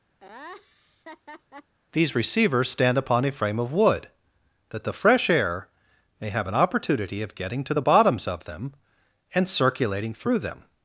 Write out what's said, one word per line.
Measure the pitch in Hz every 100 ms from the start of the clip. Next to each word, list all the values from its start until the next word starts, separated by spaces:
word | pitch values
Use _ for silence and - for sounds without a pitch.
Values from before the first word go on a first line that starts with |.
| _ _ 381 226 311 403 _ _ _ _ 330 311 - 311 _ 277 _ _ _
These | 156 160
receivers | 120 110 226 214 127 127
stand | - 127 127
upon | 127 120
a | 139
frame | 135 104 110
of | 120
wood, | 160 214 95 - _ _ _ _ _ _
that | 110
the | -
fresh | - 202 254 -
air | 160 95 87 - _ _ _ _ _
may | 110
have | 104 98
an |
opportunity | 110 175 240 - 135 95 101
of | 107
getting | - 92 123
to | 135
the | 147
bottoms | 139 180 220 117 -
of | 87 -
them, | 82 135 - _ _ _ _ _
and | 180 185
circulating | - 131 - 117 98 113
through | 110 233 233
them. | 101 - _ _